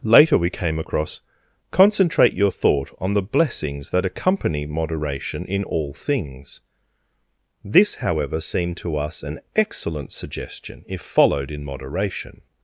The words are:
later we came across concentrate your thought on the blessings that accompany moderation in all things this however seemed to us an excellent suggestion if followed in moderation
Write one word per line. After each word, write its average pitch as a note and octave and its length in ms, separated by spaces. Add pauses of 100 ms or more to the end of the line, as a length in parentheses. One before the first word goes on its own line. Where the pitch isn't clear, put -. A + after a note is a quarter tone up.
later A#2 320
we F2+ 140
came D#2+ 300
across D#2 420 (480)
concentrate F#3 640
your F#2+ 160
thought D2+ 420 (120)
on G2 120
the G2+ 160
blessings D2 600
that F#2 160
accompany F2 600
moderation D2+ 800
in G2 200
all D2 280
things C#2+ 680 (1040)
this D3+ 300
however D#2+ 440
seemed F2 380
to D#2+ 180
us D2 280
an D2 180 (160)
excellent D#2+ 560
suggestion - 720
if F#2 140
followed D2 500
in D2 140
moderation C#2+ 760 (200)